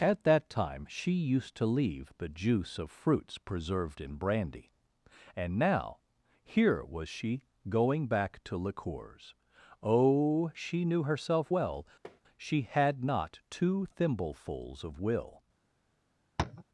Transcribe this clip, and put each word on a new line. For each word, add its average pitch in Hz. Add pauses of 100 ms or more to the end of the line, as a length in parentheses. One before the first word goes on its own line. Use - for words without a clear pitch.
At 196
that 156
time, 73
she -
used 139
to 117
leave 110
the 87
juice 92
of 80
fruits -
preserved 87
in 71
brandy. 90 (640)
And 90
now, 131 (440)
here 165
was 78
she 120 (260)
going 123
back 101
to 98
liqueurs. 87 (480)
Oh! 143
she 175
knew 170
herself 156
well, 107 (540)
she 151
had 143
not 120 (120)
two 185 (100)
thimblefuls 78
of 78
will. 104 (1300)